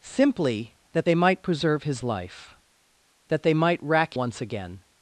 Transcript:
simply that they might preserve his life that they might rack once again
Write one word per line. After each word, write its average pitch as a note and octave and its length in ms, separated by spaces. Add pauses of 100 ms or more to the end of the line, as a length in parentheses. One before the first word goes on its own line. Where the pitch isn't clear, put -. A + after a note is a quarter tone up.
simply C#3 720 (200)
that E3 120
they E3+ 120
might F3+ 280
preserve D3+ 400
his B2+ 200
life G2 520 (720)
that D#3 160
they E3 100
might E3 300
rack D#3+ 340
once B2 260
again F#2+ 400 (200)